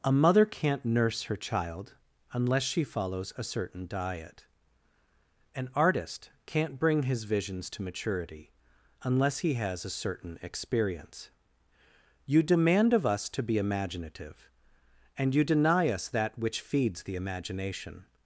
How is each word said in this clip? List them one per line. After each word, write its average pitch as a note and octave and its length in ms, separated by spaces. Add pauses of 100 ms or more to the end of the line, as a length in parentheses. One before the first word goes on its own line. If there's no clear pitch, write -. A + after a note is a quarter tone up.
A C3+ 80
mother E3+ 340
can't D3 380
nurse A#2 400
her G#2+ 120
child F2 580 (400)
unless B2 300
she - 200
follows F#2 540
a A2 60
certain F#2 420
diet; F#2 600 (1040)
an C3 220
artist C#3+ 560 (160)
can't D#3 320
bring D#3 240
his B2 220
visions G2 440
to - 140
maturity F2 680 (540)
unless C3 360
he D#3+ 160
has G2 300
a F#2+ 60
certain F2 500
experience. F#2 880 (960)
You D3 160
demand F3 520
of G3 120
us G2+ 240
to - 140
be A2 160
imaginative, F2+ 920 (680)
and C3+ 160
you D3+ 80
deny D#3 460
us G2 180
that A2 280
which A2+ 260
feeds A#2+ 420
the F#2+ 120
imagination. F#2 920 (200)